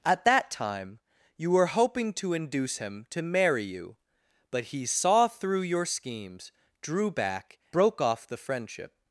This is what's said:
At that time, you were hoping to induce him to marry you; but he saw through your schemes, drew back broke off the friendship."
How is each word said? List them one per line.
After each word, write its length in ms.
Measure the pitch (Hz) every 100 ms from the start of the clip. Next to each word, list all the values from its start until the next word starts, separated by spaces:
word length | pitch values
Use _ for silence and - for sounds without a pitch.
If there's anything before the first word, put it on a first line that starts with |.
At 220 | 165 180
that 240 | 233 262 -
time, 500 | - 110 101 95 107 _ _ _ -
you 140 | 165
were 260 | 180 175 214
hoping 360 | 247 254 220
to 200 | 185 185
induce 440 | 170 156 139 131 -
him 280 | 107 101 120
to 100 | 170
marry 420 | 165 185 185 127
you; 340 | 101 92 87 104 _ _ _ _ _
but 160 | 127
he 220 | 117 139 123
saw 400 | - 180 214 233
through 340 | - 190 190
your 240 | 180 175
schemes, 680 | 175 - 131 113 98 92 - _ _ _
drew 300 | - 175 214
back 480 | 156 98 95 - - _
broke 300 | 175 214 -
off 260 | 127 113 -
the 120 | 120
friendship." 560 | - 127 110 - - _ _